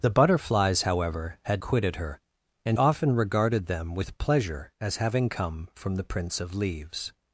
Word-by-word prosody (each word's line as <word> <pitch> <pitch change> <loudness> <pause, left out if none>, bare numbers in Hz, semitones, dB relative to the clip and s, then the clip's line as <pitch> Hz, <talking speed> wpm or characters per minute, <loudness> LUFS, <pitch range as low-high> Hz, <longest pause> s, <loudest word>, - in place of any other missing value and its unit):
The 125 - +4
butterflies, 115 - +5
however, 85 -2 -2
had 100 -2 -1
quitted 100 -4 0
her, 80 -4 -8 0.4
and 115 0 +2
often 140 0 +4
regarded 110 -1 +2
them 85 -1 -5
with 95 - -5
pleasure 90 - 0
as 105 -2 -2
having 120 +2 +1
come 85 -5 -5
from 95 -1 -5
the 95 - -3
Prince 85 -3 -3
of 90 +1 -7
Leaves. 85 -6 -4
95 Hz, 165 wpm, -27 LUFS, 85-115 Hz, 0.4 s, butterflies